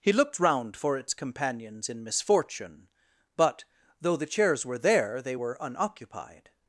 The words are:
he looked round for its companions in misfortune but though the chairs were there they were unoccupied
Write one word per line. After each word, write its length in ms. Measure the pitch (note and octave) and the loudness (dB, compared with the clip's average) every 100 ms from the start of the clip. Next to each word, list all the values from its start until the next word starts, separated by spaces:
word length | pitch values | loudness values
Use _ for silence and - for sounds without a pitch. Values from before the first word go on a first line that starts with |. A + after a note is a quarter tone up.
he 100 | G3+ | 2
looked 280 | G#3 C#4+ - | 2 2 2
round 360 | F3 C3+ A2+ | 2 2 -2
for 220 | - D3 C3+ | -4 -2 -2
its 160 | - | -4
companions 760 | - C3+ - C#3 A#2 A2+ A2 G#2+ | -6 -6 -4 -4 -4 -10 -10 -8
in 160 | A#2 | -8
misfortune 840 | A2+ - - G3+ C#3+ - F#2 D#2 - _ _ _ _ - | -4 -4 4 4 4 -10 -12 -14 -20 _ _ _ _ 2
but 260 | D#3+ - - _ _ _ | 2 2 -20 _ _ _
though 160 | E3+ D#3+ | 0 0
the 80 | |
chairs 400 | D3 - G3+ C3+ | -2 2 2 2
were 140 | B2+ B2 | -2 0
there 420 | D#3+ G#3+ G#2 B2 | 4 4 2 -4
they 140 | B2+ | -4
were 240 | B2+ A#2+ B2+ | -4 -4 -6
unoccupied 880 | C#3+ B2 G#3 - - G2 B1+ F2 _ _ | -10 -4 -4 -4 -14 -12 -12 -18 _ _